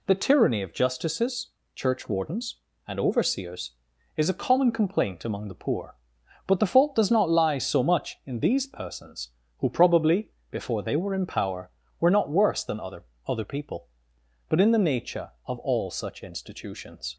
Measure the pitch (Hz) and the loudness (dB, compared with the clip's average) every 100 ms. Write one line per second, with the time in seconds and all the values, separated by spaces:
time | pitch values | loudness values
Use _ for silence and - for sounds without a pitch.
0 | - 190 - 285 180 107 95 - 127 - | 2 0 4 6 6 2 -4 0 0 0
1 | - - 247 - - _ _ - 127 127 | -6 -2 -2 -2 -12 _ _ -2 -2 -2
2 | - 95 95 196 - - _ _ - 98 | -2 -2 -2 -4 -6 -14 _ _ -8 -2
3 | 139 233 - - 87 87 - _ _ _ | 0 2 0 -4 -6 -8 -12 _ _ _
4 | _ - 156 185 - 262 262 233 202 - | _ -2 -2 -2 0 4 4 2 0 2
5 | 110 87 117 101 104 - - 104 82 - | -2 -2 -6 -4 -6 -6 -4 -4 -6 -18
6 | _ _ _ - - 190 202 262 294 - | _ _ _ -20 -2 0 4 4 4 2
7 | 208 226 185 170 160 143 - 139 135 175 | 2 2 4 2 2 0 0 0 2 2
8 | - - - 120 156 262 - - 92 - | 0 -14 -8 -2 0 0 -2 -10 -10 -10
9 | 82 80 - _ _ _ 123 - 175 165 | -16 -14 -14 _ _ _ -2 4 4 6
10 | 156 185 214 _ _ 110 - 110 101 143 | 4 2 -2 _ _ -8 -4 -4 0 -2
11 | 196 190 180 113 98 90 92 _ _ _ | -2 -4 -2 -2 -2 -4 -10 _ _ _
12 | 165 202 143 160 202 107 - 107 92 92 | 2 4 2 2 2 0 -6 -6 -6 -10
13 | - _ - 113 107 139 - 170 _ _ | -16 _ -4 -4 -4 -6 -6 -10 _ _
14 | _ _ _ _ _ 160 214 226 175 127 | _ _ _ _ _ 2 4 4 2 0
15 | - 104 90 _ - 123 - 120 95 - | -4 -8 -10 _ -8 -6 0 0 -2 -6
16 | 101 - 95 87 - 98 101 95 87 85 | -8 -8 -12 -12 -14 -12 -10 -10 -12 -12
17 | - | -12